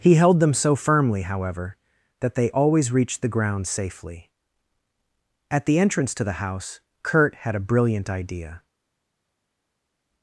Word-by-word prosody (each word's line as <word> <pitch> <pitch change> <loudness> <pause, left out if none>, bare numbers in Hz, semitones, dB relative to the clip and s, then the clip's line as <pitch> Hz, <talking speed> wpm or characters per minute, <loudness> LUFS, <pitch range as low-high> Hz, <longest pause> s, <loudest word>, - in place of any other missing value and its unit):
He 175 -1 +8
held 175 +1 +6
them 160 -4 +3
so 145 +3 +3
firmly, 135 -7 +1
however, 95 0 -7 0.4
that 125 -2 -3
they 120 -3 0
always 145 -2 +2
reached 130 -1 0
the 125 -2 -3
ground 105 -4 -2
safely. 90 -3 -8 1.2
At 145 -1 -2
the 155 +2 +3
entrance 185 - +1
to - - -4
the 100 -3 -5
house 95 -1 -8 0.2
Kurt 150 -2 +3
had 110 -2 -6
a 95 -1 -7
brilliant 115 -4 +1
idea. 90 -3 -9
115 Hz, 140 wpm, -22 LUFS, 95-145 Hz, 1.2 s, He